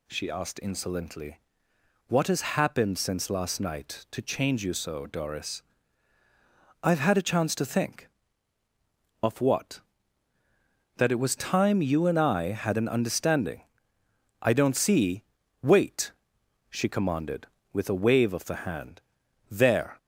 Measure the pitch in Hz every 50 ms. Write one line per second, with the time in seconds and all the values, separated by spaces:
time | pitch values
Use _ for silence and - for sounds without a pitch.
0 | _ _ - - 101 82 80 90 90 - - - - 101 92 - - 92 90 87
1 | 85 80 - 80 76 73 78 _ _ _ _ _ _ _ _ _ _ _ _ _
2 | _ _ 113 135 160 - 185 170 - - - 151 151 151 - 131 110 101 92 -
3 | - - 95 90 - - 98 92 90 - - - 101 90 78 73 69 - - -
4 | - _ - - - - - - 135 139 135 113 101 90 82 - - 85 80 71
5 | 71 71 - 82 78 76 76 73 - - - - _ _ _ _ _ _ _ _
6 | _ _ _ _ _ _ _ _ _ _ _ _ _ _ _ _ - - 175 147
7 | 131 190 202 196 180 - 180 175 165 156 - - 143 - - 190 175 - - -
8 | - _ _ _ _ _ _ _ _ _ _ _ _ _ _ _ _ _ _ _
9 | _ _ _ _ - 110 - - 123 131 117 - - _ - - _ _ _ _
10 | _ _ _ _ _ _ _ _ _ _ _ _ _ _ _ _ _ _ _ -
11 | 123 120 123 117 131 131 - - - - - 185 196 208 208 196 156 127 139 156
12 | 170 175 170 160 156 143 104 87 85 87 107 110 - 110 101 113 113 110 - 120
13 | 117 117 - - - 160 160 147 104 78 58 - - _ _ _ _ _ _ _
14 | _ _ _ _ _ _ _ _ - 113 117 131 143 139 131 - - - 208 156
15 | 104 90 90 98 _ _ _ _ _ _ _ _ - 131 196 196 123 - _ -
16 | - - _ _ _ _ _ _ _ _ _ _ _ _ - - - 107 - 110
17 | 98 92 85 80 80 73 73 - - _ _ _ _ _ - 98 98 - 101 92
18 | 98 117 131 135 120 104 92 85 - - 87 - - 95 85 76 62 - - -
19 | _ _ _ _ _ _ _ _ _ _ 101 98 127 127 107 87 - - - _
20 | _